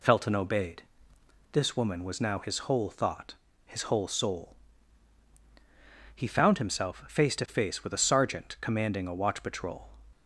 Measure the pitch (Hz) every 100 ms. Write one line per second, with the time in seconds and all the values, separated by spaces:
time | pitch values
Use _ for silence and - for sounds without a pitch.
0 | - 113 - 104 95 107 90 - - _
1 | - - _ _ _ 151 139 - 113 87
2 | 92 90 110 98 - - - 131 101 -
3 | 101 - - - _ _ _ - - 113
4 | 92 - 113 90 - - - _ _ _
5 | _ _ _ - - - _ - - -
6 | - - 120 - 170 202 104 - 95 -
7 | - - 147 - 123 - 98 - 101 98
8 | - 135 131 87 - - - 110 110 98
9 | 90 90 101 - - - 90 78 - -
10 | - -